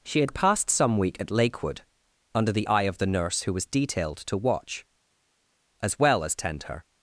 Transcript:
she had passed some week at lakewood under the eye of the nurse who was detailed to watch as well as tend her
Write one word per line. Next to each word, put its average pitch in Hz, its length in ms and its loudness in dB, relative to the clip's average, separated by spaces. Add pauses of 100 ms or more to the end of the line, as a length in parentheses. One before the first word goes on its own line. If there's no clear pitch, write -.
she - 160 -2
had 139 140 0
passed - 360 2
some 120 280 2
week 95 220 0
at 95 120 -6
lakewood 107 500 0 (520)
under 110 180 2
the 104 160 0
eye 104 160 4
of 95 160 -2
the 98 80 0
nurse 90 360 0
who 101 100 -2
was 90 120 -2
detailed 92 540 -2
to - 180 -6
watch 110 480 -4 (960)
as 104 160 -4
well 131 260 4
as 78 100 -4
tend 78 300 -6
her - 200 -10 (180)